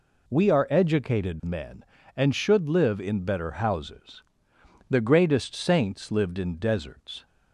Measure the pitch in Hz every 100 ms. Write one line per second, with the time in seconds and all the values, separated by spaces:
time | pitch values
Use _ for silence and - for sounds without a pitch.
0 | _ _ _ 135 202 147 - 151 180 156
1 | 120 113 92 80 85 85 64 - - _
2 | - - 139 - - 214 147 175 135 101
3 | 95 104 90 95 82 78 113 90 73 65
4 | - - _ _ _ _ _ _ _ 131
5 | 110 156 180 135 - - - 175 98 98
6 | - 107 95 90 90 82 110 110 71 -
7 | - - _ _ _